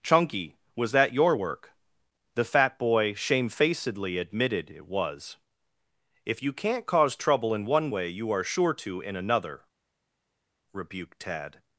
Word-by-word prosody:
"Chunky, 150 Hz, -, +2 dB, 0.2 s
was 120 Hz, 0 st, -2 dB
that 135 Hz, 0 st, +6 dB
your -, -, +5 dB
work?" -, -, -5 dB, 0.6 s
The 120 Hz, -, +2 dB
fat 130 Hz, +3 st, +4 dB
boy 115 Hz, -4 st, +2 dB
shamefacedly 115 Hz, -, 0 dB
admitted 110 Hz, +7 st, -2 dB
it -, -, -18 dB
was. -, -, -5 dB, 0.9 s
"If 115 Hz, -, -3 dB
you 140 Hz, +1 st, -2 dB
can't 225 Hz, -, -3 dB
cause 150 Hz, -7 st, +4 dB
trouble 130 Hz, -7 st, +2 dB
in 105 Hz, -1 st, -2 dB
one 150 Hz, +3 st, +2 dB
way 90 Hz, -10 st, -3 dB
you 110 Hz, +6 st, -6 dB
are -, -, 0 dB
sure 175 Hz, -3 st, +1 dB
to 95 Hz, -8 st, -8 dB
in 100 Hz, 0 st, -8 dB
another," 100 Hz, +2 st, -2 dB, 1.1 s
rebuked 90 Hz, -3 st, -11 dB
Tad. -, -, -9 dB
120 Hz, 145 wpm, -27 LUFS, 100-140 Hz, 1.1 s, that